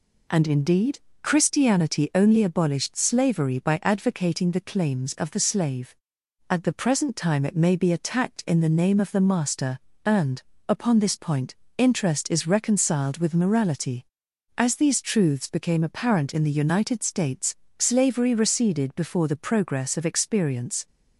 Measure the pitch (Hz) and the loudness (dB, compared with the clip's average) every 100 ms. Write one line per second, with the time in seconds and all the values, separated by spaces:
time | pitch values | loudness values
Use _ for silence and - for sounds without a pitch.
0 | _ _ _ 170 156 147 143 180 240 - | _ _ _ 0 2 2 2 2 0 -4
1 | - - - 294 - 302 262 190 156 - | -14 -12 0 2 2 2 4 4 2 0
2 | 147 185 208 220 202 170 156 139 - - | 0 4 4 4 2 0 0 0 -4 -4
3 | - 240 269 196 135 127 156 156 190 208 | -2 2 0 0 -2 -2 -2 0 0 0
4 | 254 - 180 160 175 180 - 202 156 131 | -2 -2 -2 0 -2 -2 -4 -2 -2 -2
5 | 131 - 170 170 - 208 151 127 123 _ | -6 -6 -6 -2 -2 -2 -2 -4 -10 _
6 | _ _ _ _ _ 180 175 - 233 269 | _ _ _ _ _ -2 -2 -2 -2 0
7 | 302 - 170 143 139 160 170 185 180 170 | -2 -2 0 0 0 2 2 2 0 0
8 | - 247 - - - 165 160 160 180 202 | -4 -4 -4 -8 -2 2 2 2 2 2
9 | 196 196 190 185 143 - 131 131 _ _ | 0 2 2 2 -2 -4 -4 -6 _ _
10 | 214 214 139 127 _ - - 214 240 226 | 0 0 0 -4 _ -16 -4 -2 4 4
11 | 202 - - 139 127 - - - 254 233 | 2 -4 -2 -2 -4 -10 -14 0 2 2
12 | 185 147 - 165 160 208 - 202 - 151 | 0 -2 -2 -2 0 0 2 0 0 0
13 | 139 139 170 170 180 226 202 139 139 123 | -2 -2 0 2 2 2 0 -2 -4 -8
14 | _ _ _ _ _ - 240 - 294 240 | _ _ _ _ _ -2 -2 2 0 0
15 | - 226 170 139 - 170 - 165 160 - | 0 2 2 0 -4 -6 -2 -2 -2 -2
16 | 247 196 143 156 151 147 147 175 214 240 | 0 0 0 0 0 0 0 0 0 -4
17 | - - 147 131 - - - _ - 247 | -4 -4 -4 -4 -8 -8 -20 _ 0 2
18 | 269 240 247 226 220 - 226 151 135 - | 2 0 0 2 0 0 0 0 -4 -4
19 | 165 185 156 147 - 226 180 135 131 - | -4 -2 -2 -2 -2 -2 -2 -4 -4 -4
20 | 160 - - 214 156 123 123 - - _ | -4 -4 -2 -2 -2 -4 -6 -10 -12 _
21 | _ | _